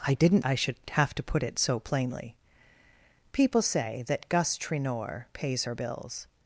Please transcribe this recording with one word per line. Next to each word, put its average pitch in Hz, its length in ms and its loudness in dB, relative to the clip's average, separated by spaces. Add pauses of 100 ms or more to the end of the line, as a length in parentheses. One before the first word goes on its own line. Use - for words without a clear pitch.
"I 139 80 4
didn't 170 300 6
I 135 120 2
should - 220 -2 (160)
have 147 240 2
to - 60 -2
put - 200 -2
it 117 160 -4
so 123 220 2
plainly. 127 560 -4 (960)
People 254 300 4
say 117 440 -2
that - 220 -2
Gus 175 280 2
Trenor 123 800 -4
pays 127 300 -4
her 120 120 -4
bills." - 540 -8 (180)